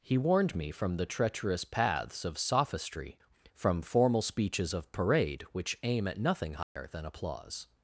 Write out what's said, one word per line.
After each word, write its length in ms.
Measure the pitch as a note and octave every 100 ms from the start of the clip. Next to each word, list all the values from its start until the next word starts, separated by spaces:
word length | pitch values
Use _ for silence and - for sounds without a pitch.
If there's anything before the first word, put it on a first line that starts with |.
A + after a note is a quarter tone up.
He 160 | - B2+
warned 380 | D3 F#3+ G3+
me 160 | E2+ D2+
from 260 | - G2 F2
the 80 |
treacherous 580 | F2+ - A2+ - G#2+ F2+
paths 640 | - - A2+ D2+ A#1 -
of 140 | F2+ D#2+
sophistry, 800 | - B2+ C#3+ D#2+ - D#2+ - - _ _ -
from 300 | _ G2+ F2
formal 400 | D#2+ A#2+ B2 A#2
speeches 500 | - - G2+ - E2+
of 180 | F2+ -
parade 520 | - F#2 D#3 D2+ C#2 -
which 260 | F#2 - -
aim 240 | A#2+ A#2+ G2
at 120 | F#2
nothing 360 | C3+ F#3 D#2
higher 320 | D2 - - C2
than 180 | E2
applause. 640 | D#2 - F2+ C2+ - - - _